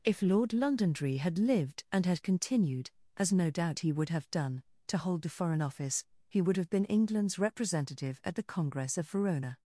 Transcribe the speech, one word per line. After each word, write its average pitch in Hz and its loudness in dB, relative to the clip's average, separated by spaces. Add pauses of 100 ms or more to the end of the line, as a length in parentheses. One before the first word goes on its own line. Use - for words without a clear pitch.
If 208 0
Lord 202 4
Londonderry 208 0
had 165 -2
lived 196 0
and 185 2
had 180 0
continued, 175 0 (280)
as 190 0
no 180 4
doubt 165 -2
he 160 2
would 151 0
have 165 -4
done, 131 -2 (240)
to 208 -2
hold 175 -2
the 160 -6
Foreign 160 0
Office, 139 -4 (240)
he 202 2
would 180 2
have 185 -2
been 196 2
England's 208 2
representative 156 -2
at 190 -4
the - -6
Congress 139 -2
of 165 -2
Verona. 156 -2 (200)